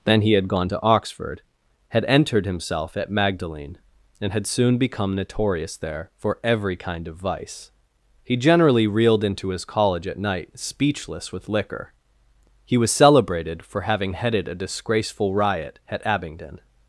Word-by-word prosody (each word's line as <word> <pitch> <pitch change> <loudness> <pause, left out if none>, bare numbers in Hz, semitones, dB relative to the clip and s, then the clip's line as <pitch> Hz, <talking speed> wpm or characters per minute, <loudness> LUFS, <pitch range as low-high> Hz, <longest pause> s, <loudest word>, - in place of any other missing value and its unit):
Then 110 0 +6
he 110 +1 +4
had 95 -2 +4
gone 90 -1 -1
to 100 - -5
Oxford, 110 -1 +1 0.5
had 115 -2 +1
entered 125 - +4
himself 90 -4 -5
at - - -5
Magdalene, 90 -8 -2 0.4
and 100 -2 -4
had 105 -2 -3
soon 125 +3 +3
become 105 -7 -1
notorious 95 -2 -3
there - - -9
for - - -3
every 105 -6 0
kind 85 -2 -8
of 80 - -12
vice. 95 +1 -8 0.5
He 125 - -1
generally 140 -5 +6
reeled 110 0 +4
into 95 -2 -2
his 90 -2 -5
college 100 -6 0
at 90 - -7
night 95 -3 -4
speechless 145 +1 -4
with - - -11
liquor. - - -4 0.7
He 125 - +1
was 115 -4 +3
celebrated 85 - +5
for 105 - -6
having 100 -1 -1
headed 110 -3 -1
a - - -6
disgraceful 100 +2 -2
riot 100 -1 -1
at - - -7
Abingdon. 90 -7 -4
100 Hz, 155 wpm, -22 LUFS, 95-115 Hz, 0.7 s, Then